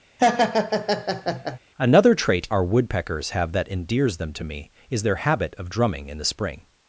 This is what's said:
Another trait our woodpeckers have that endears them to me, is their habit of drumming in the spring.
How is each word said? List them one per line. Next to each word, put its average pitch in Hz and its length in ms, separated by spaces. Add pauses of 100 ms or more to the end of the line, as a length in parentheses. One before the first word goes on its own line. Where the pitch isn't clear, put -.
(1800)
Another 180 380
trait 90 380
our 98 120
woodpeckers 90 680
have 87 200
that 90 160
endears 98 520
them 80 160
to 87 100
me, 76 260 (200)
is 107 120
their 101 140
habit 117 420
of 90 100
drumming 87 380
in 76 120
the 76 60
spring. 80 420 (220)